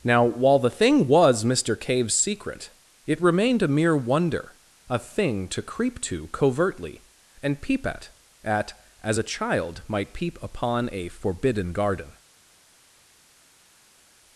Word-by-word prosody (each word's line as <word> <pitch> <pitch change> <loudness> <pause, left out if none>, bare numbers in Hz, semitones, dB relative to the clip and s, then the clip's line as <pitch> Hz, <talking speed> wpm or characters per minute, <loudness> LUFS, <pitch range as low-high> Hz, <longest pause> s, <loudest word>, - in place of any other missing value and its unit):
Now, 120 0 +5
while 130 +4 +5
the 120 -3 +1
thing 245 - +5
was 125 -10 +6
Mister 125 -2 +2
Cave's 125 -2 0
secret, 205 +1 -1 0.3
it 155 +3 -2
remained 200 +7 +4
a 180 - +3
mere 155 +3 +3
wonder, 145 +5 -1 0.3
a - - 0
thing 95 -2 -3
to - - -4
creep 240 +2 -5
to 80 -4 -6
covertly 135 - -1 0.4
and 140 0 -2
peep 270 -2 -2
at - - -7 0.3
at, 105 -1 -2 0.3
as - - 0
a - - 0
child 85 +2 -3
might 100 -2 -4
peep 175 -1 -7
upon 120 0 -3
a 90 -3 -7
forbidden 95 +1 -3
garden. 100 -3 -3
125 Hz, 135 wpm, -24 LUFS, 105-165 Hz, 0.4 s, was